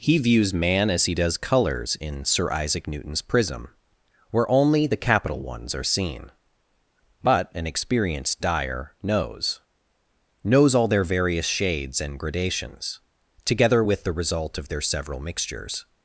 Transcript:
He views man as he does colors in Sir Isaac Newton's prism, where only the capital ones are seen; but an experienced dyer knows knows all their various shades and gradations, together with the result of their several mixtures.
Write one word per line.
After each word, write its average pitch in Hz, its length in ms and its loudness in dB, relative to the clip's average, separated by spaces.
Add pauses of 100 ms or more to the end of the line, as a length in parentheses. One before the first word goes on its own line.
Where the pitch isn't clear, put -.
He 170 160 4
views 117 340 4
man 92 380 2
as 87 160 0
he 90 80 -2
does 85 240 0
colors 71 600 0
in 71 280 -8
Sir - 260 0
Isaac 76 380 -4
Newton's 76 340 -8
prism, 76 520 -2 (560)
where 113 200 0
only 151 380 4
the 113 80 0
capital 98 460 0
ones 60 340 -10
are 65 80 -6
seen; - 480 -4 (880)
but 113 320 2
an 82 140 -4
experienced 82 720 -2
dyer 67 640 -4
knows 95 560 -2 (840)
knows 131 320 6
all 117 140 4
their 101 160 4
various 87 420 0
shades 76 540 -2
and 71 180 -6
gradations, - 840 -6 (420)
together 117 400 4
with 101 240 2
the 92 80 0
result 80 460 -4
of 73 100 -10
their 73 140 -4
several 71 360 -4
mixtures. 67 680 -8 (180)